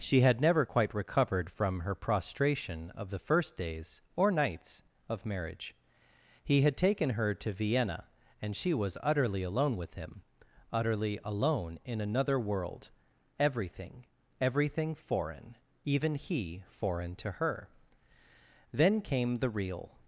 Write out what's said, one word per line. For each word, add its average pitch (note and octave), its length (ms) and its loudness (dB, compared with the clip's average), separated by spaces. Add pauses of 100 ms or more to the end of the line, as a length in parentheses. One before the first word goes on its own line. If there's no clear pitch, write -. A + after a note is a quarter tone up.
She C3+ 180 6
had B2 200 6
never D#3+ 240 4
quite A2 300 0
recovered G2+ 560 0
from F#2+ 300 0
her F#2+ 120 -2
prostration G2 1000 -2
of G2 160 -8
the G2 80 -6
first - 360 0
days, E2 460 -6 (140)
or G3+ 160 2
nights, C3+ 500 -2 (260)
of A2+ 200 -4
marriage. F2 480 -6 (640)
He C#3+ 200 4
had D3 160 4
taken F#3 340 2
her G#2 240 0
to - 160 -4
Vienna, G#2 540 0 (360)
and G#2 140 -4
she F3+ 180 0
was G2+ 300 0
utterly B2+ 400 2
alone A#2 320 0
with F2 200 -6
him, F#2 260 -10 (500)
utterly A2 540 0
alone G#2 580 0
in A#2 160 -4
another B2+ 400 2
world, F#2+ 520 -4 (500)
everything, A#2+ 640 -2 (340)
everything D3 560 0
foreign, E2+ 640 -4 (280)
even C#3+ 300 2
he F#2+ 540 -4
foreign F2 480 -2
to G2+ 160 -6
her. - 340 -4 (1040)
Then F#3+ 300 4
came B2 380 0
the B2 100 2
real F#2 420 -4 (160)